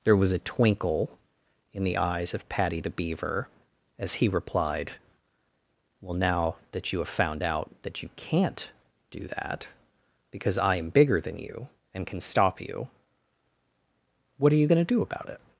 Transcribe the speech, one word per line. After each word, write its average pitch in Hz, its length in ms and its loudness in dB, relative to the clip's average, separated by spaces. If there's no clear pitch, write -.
There 107 120 6
was 95 160 4
a 90 80 0
twinkle 98 800 0
in 98 100 -4
the 92 140 0
eyes 87 360 0
of - 160 -8
Paddy 87 320 -2
the 82 80 -4
Beaver 82 580 -4
as - 180 0
he 117 120 2
replied: 80 640 -2
"Well, 90 120 -8
now 87 420 0
that - 200 -6
you 90 80 -2
have 82 80 -4
found 78 360 -2
out 80 300 -4
that - 200 -10
you - 140 -12
can't - 540 -2
do - 180 -10
that, - 400 -8
because 98 280 -2
I 95 180 2
am 82 140 -6
bigger 135 300 6
than 85 180 -8
you - 300 -12
and 92 120 -6
can 92 140 -6
stop 95 400 2
you, - 280 -8
what 143 140 6
are 151 40 6
you 151 120 6
going 165 120 6
to 170 60 4
do 240 160 2
about - 280 -6
it?" - 120 -12